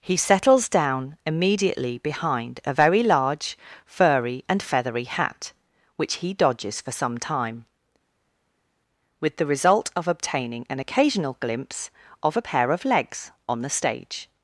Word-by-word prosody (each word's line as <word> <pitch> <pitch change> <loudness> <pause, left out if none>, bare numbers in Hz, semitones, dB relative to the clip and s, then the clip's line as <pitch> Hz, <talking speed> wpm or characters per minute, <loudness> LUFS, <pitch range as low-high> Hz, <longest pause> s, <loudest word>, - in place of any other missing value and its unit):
He 185 -1 -1
settles 215 +8 +6
down 135 -5 0
immediately 175 -7 0
behind 150 -5 -3
a 145 - -2
very 160 - +5
large, 145 - +1 0.3
furry, 125 -2 +2
and 190 +1 0
feathery 120 -1 -1
hat, - - -4 0.5
which - - -1
he 180 +2 -5
dodges 115 - 0
for 130 - -10
some 120 0 -3
time, 115 -1 -4 1.5
with 155 -1 -2
the 165 - 0
result 175 +9 +3
of 175 0 -3
obtaining 125 -8 -3
an 135 - -6
occasional 195 - +1
glimpse 120 +3 -5 0.3
of 155 +8 +1
a - - +1
pair 125 - +1
of 175 +10 -2
legs 245 -3 0 0.2
on 120 -1 -3
the 135 +3 -6
stage. - - -3
145 Hz, 140 wpm, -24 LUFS, 125-185 Hz, 1.5 s, settles